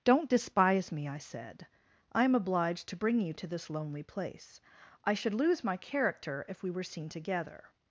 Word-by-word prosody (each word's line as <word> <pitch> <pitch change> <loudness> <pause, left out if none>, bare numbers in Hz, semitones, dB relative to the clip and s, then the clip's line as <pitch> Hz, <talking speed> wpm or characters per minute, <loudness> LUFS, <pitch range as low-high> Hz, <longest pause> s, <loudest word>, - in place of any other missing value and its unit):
"'Don't 265 +4 +6
despise 190 -6 +4
me,' 150 -3 -4
I 140 +1 -6
said. 150 - -12 0.5
'I 230 - +5
am 255 0 +6
obliged 175 -5 +1
to - - -6
bring 225 +5 +2
you 165 -6 -2
to 180 - -9
this 170 -1 -7
lonely 150 -1 -5
place; - - -9 0.4
I 205 - +3
should 210 +1 -1
lose 310 +8 +3
my 190 -5 0
character 185 - -1
if 190 0 -11
we 185 - -2
were 185 +1 -4
seen 165 -3 -8
together. 165 -1 -5
185 Hz, 190 wpm, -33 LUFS, 165-230 Hz, 0.5 s, Don't